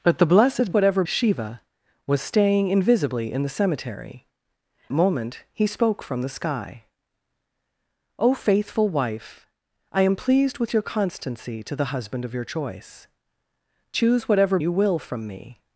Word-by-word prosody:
But 175 Hz, -, +4 dB
the 175 Hz, -, +6 dB
blessed 220 Hz, +5 st, +4 dB
whatever 195 Hz, -2 st, +4 dB
Shiva 120 Hz, -, -1 dB, 0.5 s
was 140 Hz, 0 st, 0 dB
staying 200 Hz, -3 st, +2 dB
invisibly 180 Hz, -, +2 dB
in 135 Hz, +2 st, -2 dB
the 140 Hz, -, -2 dB
cemetery, 140 Hz, -, -4 dB, 0.7 s
moment 140 Hz, -7 st, 0 dB
he 215 Hz, -1 st, +1 dB
spoke 220 Hz, 0 st, 0 dB
from 125 Hz, -2 st, -5 dB
the 135 Hz, +1 st, -5 dB
sky: 130 Hz, -7 st, -6 dB, 1.3 s
"O 245 Hz, +4 st, +4 dB
faithful 210 Hz, -2 st, +1 dB
wife, 120 Hz, -9 st, -5 dB, 0.5 s
I 190 Hz, 0 st, +3 dB
am 195 Hz, -, +2 dB
pleased 270 Hz, +4 st, +2 dB
with 235 Hz, -3 st, -2 dB
your 220 Hz, -2 st, +2 dB
constancy 130 Hz, -, -5 dB
to 145 Hz, -, -7 dB
the 140 Hz, -1 st, -2 dB
husband 125 Hz, -1 st, -6 dB
of 120 Hz, -, -7 dB
your 120 Hz, -1 st, -5 dB
choice. 155 Hz, -3 st, -9 dB, 0.8 s
Choose 235 Hz, 0 st, +2 dB
whatever 195 Hz, -3 st, +4 dB
you 165 Hz, +2 st, -1 dB
will 195 Hz, 0 st, +2 dB
from 120 Hz, -6 st, -8 dB
me." 105 Hz, +5 st, -14 dB
175 Hz, 145 wpm, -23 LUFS, 125-210 Hz, 1.3 s, the